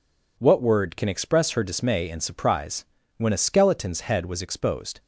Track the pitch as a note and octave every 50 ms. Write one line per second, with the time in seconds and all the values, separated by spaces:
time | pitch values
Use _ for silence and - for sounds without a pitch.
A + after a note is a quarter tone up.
0 | _ _ _ _ _ _ _ _ A2+ C#3 F3+ - B2 A#2 A2 G#2 G2 E2+ - -
1 | - G#2 F#2 - - _ - E3 D#3 - - A#2 G#2+ F#2 F2+ - - B2 A2 F2
2 | E2+ E2 D#2+ D#2+ - - - - - B2 G2 D2+ D2 E2+ - - - _ _ _
3 | _ _ _ _ A2+ A2 G2+ F#2 - - - G3 G3 G3 F3 - - F#2 E2+ -
4 | - - A2 F2+ E2+ F2+ F2+ F2 F2+ - - - - A2+ D#2 A#1 G1+ - - -
5 | _